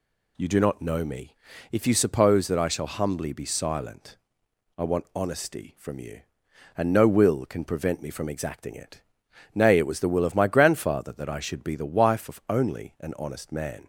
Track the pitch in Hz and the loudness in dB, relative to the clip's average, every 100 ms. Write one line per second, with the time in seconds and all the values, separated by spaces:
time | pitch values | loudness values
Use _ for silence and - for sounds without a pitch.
0 | _ _ _ - 90 98 101 - 85 82 | _ _ _ -8 0 2 2 0 -4 -4
1 | 80 64 65 _ _ - - 113 127 117 | -4 -8 -14 _ _ -20 -8 -4 0 0
2 | 107 - 104 101 87 87 82 - 80 - | 0 4 6 6 2 -2 -2 -4 -8 -4
3 | 101 90 78 69 71 - 82 76 60 50 | -2 -2 -6 -8 -8 -4 -4 -4 -8 -16
4 | - _ _ _ _ _ _ - 85 87 | -20 _ _ _ _ _ _ -8 -2 -4
5 | - 95 92 - - 58 - _ - 67 | -4 -8 -6 -8 -10 -12 -16 _ -14 -12
6 | 58 53 _ _ _ _ - - 85 98 | -14 -16 _ _ _ _ -14 -4 2 6
7 | 113 101 101 71 64 85 78 82 92 87 | 6 6 6 4 -6 -10 -6 -2 -2 -4
8 | 76 - 78 71 78 - - - - - | -8 -8 -8 -6 -10 -10 -14 -14 -18 -20
9 | _ _ _ _ - 104 110 90 69 - | _ _ _ _ -10 4 6 6 4 -2
10 | 90 87 87 98 101 135 156 160 - 69 | 0 2 2 2 4 6 4 4 -2 -4
11 | 67 - 71 73 - 67 82 76 73 90 | -6 -10 -8 -6 -8 -8 -6 -6 -2 2
12 | 113 110 - - - 110 123 60 55 _ | 2 2 -6 -16 -4 -2 -2 -4 -12 _
13 | 82 - 76 64 - 78 78 58 | -12 -8 -10 -10 -10 -8 -6 -10